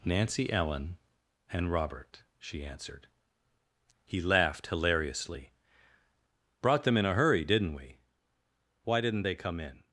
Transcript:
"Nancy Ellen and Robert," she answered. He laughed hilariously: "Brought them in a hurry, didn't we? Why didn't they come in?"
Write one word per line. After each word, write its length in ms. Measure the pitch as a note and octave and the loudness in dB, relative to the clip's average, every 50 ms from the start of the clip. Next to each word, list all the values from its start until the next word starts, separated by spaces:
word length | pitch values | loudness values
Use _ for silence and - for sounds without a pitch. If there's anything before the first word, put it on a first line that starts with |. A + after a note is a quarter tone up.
| - | 0
"Nancy 480 | F2 F2 F#2+ A2 A#2 - - C3 - | 0 0 0 0 0 -2 -4 -2 0
Ellen 460 | - F#2+ E2 D#2 D2 C#2 C#2+ E2+ F2+ - _ _ _ _ _ _ _ _ _ _ | 0 0 0 0 -2 -4 -6 -8 -10 -12 _ _ _ _ _ _ _ _ _ _
and 220 | - F2+ F2+ F2 | -4 -2 -2 0
Robert," 520 | E2+ E2 D#2 D2 - - - _ - - _ _ _ _ | 0 0 -2 -2 -6 -12 -16 _ -20 -20 _ _ _ _
she 260 | - - - D2+ C#2+ | -16 -12 -10 -10 -10
answered. 420 | C#2+ C2+ - - - - - - _ _ _ _ _ _ _ _ _ _ _ _ _ _ _ _ _ _ _ _ | -10 -12 -12 -14 -14 -14 -16 -20 _ _ _ _ _ _ _ _ _ _ _ _ _ _ _ _ _ _ _ _
He 180 | _ - F#2 | _ -6 -4
laughed 460 | E2+ F2+ F#2+ F#2 F2 D#2 - - - | 2 4 6 6 6 4 0 -6 -8
hilariously: 840 | - - E2+ D#2+ F2 E2+ D#2+ D#2 C#2+ C2 - - - E2+ - C2+ - _ _ _ _ _ _ _ _ _ _ _ _ _ _ _ _ _ _ _ _ _ _ | -6 -2 0 2 2 2 2 0 -2 -6 -8 -8 -8 -10 -12 -12 -18 _ _ _ _ _ _ _ _ _ _ _ _ _ _ _ _ _ _ _ _ _ _
"Brought 220 | - A#2+ C#3+ C#3+ - | 2 2 2 4 2
them 140 | C3 A#2+ | 4 4
in 80 | A2 G2 | 4 4
a 80 | G2 F2+ | 4 2
hurry, 320 | G#2+ D3 E3 B2 F2 D#2 | 4 4 4 4 2 2
didn't 300 | D2 G#2 A2 G2+ E2 D2 | 2 2 2 2 0 -4
we? 240 | C2+ C2 B1+ - _ _ _ _ _ _ _ _ _ _ _ _ _ _ _ _ _ _ | -8 -12 -16 -20 _ _ _ _ _ _ _ _ _ _ _ _ _ _ _ _ _ _
Why 180 | A2+ A#2 A#2 | 0 0 2
didn't 220 | A#2 A#2 G#2+ G#2 | 2 2 0 2
they 140 | F#2+ G2 F2+ | 0 0 -2
come 240 | - - F#2 F2 E2+ | -2 -4 -4 -4 -4
in?" 240 | D#2 C#2 C2+ C#2 _ _ | -8 -10 -12 -16 _ _